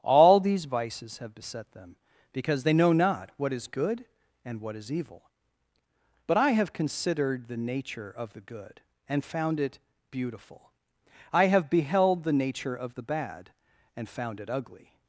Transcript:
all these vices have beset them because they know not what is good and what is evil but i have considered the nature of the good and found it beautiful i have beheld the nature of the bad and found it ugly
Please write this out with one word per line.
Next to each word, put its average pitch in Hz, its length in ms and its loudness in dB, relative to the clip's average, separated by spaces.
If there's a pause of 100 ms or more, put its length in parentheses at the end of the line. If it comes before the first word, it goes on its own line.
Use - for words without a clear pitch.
all 165 360 8
these 196 260 0
vices 117 540 -8
have 110 160 -12
beset 110 380 -14
them 92 220 -18 (380)
because 135 300 -2
they 156 100 4
know 165 200 6
not 160 440 2
what 139 160 -2
is 120 140 -8
good 220 380 -4 (380)
and 117 160 -10
what 107 160 -8
is 107 160 -12
evil 143 380 -8 (960)
but 165 100 4
i 277 140 4
have 220 220 0
considered 139 720 -2
the 120 100 -8
nature 117 520 -6
of 113 260 -10
the 110 80 -18
good 101 400 -16 (260)
and 139 160 -2
found 160 360 -4
it 139 200 -4 (320)
beautiful 123 600 -10 (600)
i 185 140 4
have 185 220 4
beheld 175 540 2
the 156 100 0
nature 135 420 -2
of 123 180 -10
the - 80 -12
bad 117 500 -8 (440)
and 117 120 -8
found 117 320 -8
it 104 100 -12
ugly 131 480 -10 (100)